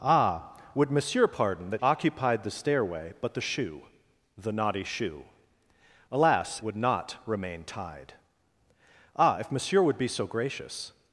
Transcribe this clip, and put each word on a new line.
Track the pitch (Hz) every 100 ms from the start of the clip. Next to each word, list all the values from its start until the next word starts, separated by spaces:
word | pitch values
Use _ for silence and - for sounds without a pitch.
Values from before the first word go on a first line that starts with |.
Ah, | 131 160 107 82 - - -
would | 139 143
monsieur | 143 - 247 233
pardon | - 107 87 90
that | 107
occupied | 127 160 160 - 131 117
the | 104
stairway, | - 147 143 101 82 82 -
but | 120
the | -
shoe! | - - 104 73 - _ _ _ _
the | - 104
naughty | 107 107 98
shoe! | 92 - 104 73 - _ _ _ _ _ _ _ _
Alas! | 127 160 107 85 -
would | 110 104
not | 123 101 - - -
remain | 104 92 85
tied. | 82 110 90 73 67 - _ _ _ _ _ _ _ _ _ -
Ah! | 160 92
if | 110
monsieur | 135 - 196
would | 170 123
be | 127
so | - 101
gracious! | 113 131 - - - - _ _